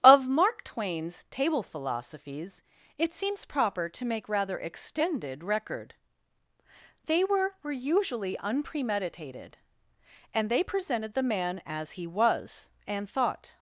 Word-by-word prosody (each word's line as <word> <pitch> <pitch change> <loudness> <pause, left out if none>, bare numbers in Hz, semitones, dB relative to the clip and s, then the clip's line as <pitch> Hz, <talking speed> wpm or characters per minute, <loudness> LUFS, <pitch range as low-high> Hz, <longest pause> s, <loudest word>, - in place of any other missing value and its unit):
Of 265 0 +13
Mark 385 - +4
Twain's 175 -5 -4
table 285 +1 +1
philosophies 145 - -7 0.3
it 330 +2 +1
seems 400 +2 -2
proper 200 -11 +1
to 210 +9 -7
make 225 -3 -2
rather 200 -2 0
extended 170 - -3
record. 210 +3 -2 1.1
They 325 +3 +4
were 390 0 +3
were 295 - -4
usually 265 - +1
unpremeditated, 205 - -3 0.7
and 220 -1 +2
they 245 +9 +4
presented 260 - -2
the 265 - +1
man 190 -7 0
as 155 +2 -6
he 175 - -4
was, 215 +8 +1 0.2
and 200 -1 -3
thought. 260 -2 -1
220 Hz, 120 wpm, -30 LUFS, 180-295 Hz, 1.1 s, Of